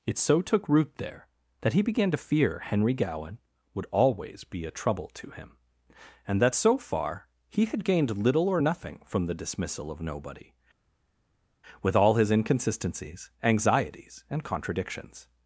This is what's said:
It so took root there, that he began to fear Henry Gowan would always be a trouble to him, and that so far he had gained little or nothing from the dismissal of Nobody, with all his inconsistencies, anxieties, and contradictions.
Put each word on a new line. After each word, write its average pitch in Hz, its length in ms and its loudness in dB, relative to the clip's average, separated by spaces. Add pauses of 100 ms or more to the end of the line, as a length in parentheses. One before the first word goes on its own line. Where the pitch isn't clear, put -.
It 104 120 -2
so 156 240 4
took 208 260 0
root 147 300 2
there, - 300 -12 (340)
that 98 120 0
he 175 80 4
began 208 300 0
to 156 60 -2
fear 135 420 0
Henry 107 340 0
Gowan 87 460 -6 (360)
would 95 160 -6
always 101 540 0
be 82 200 -8
a 78 60 -6
trouble 90 440 -4
to - 160 -16
him, - 260 -16 (720)
and 101 140 2
that 123 140 4
so 247 240 2
far 78 500 -6 (220)
he 214 160 2
had 214 180 -6
gained 151 320 2
little 127 320 2
or 180 140 0
nothing 139 460 -2
from 92 200 0
the 85 80 -2
dismissal 78 580 -6
of 85 100 -10
Nobody, 73 520 -10 (1300)
with 95 140 2
all 104 180 8
his 107 160 4
inconsistencies, 107 1000 0 (120)
anxieties, 113 880 0
and 147 140 -6
contradictions. - 800 -6 (180)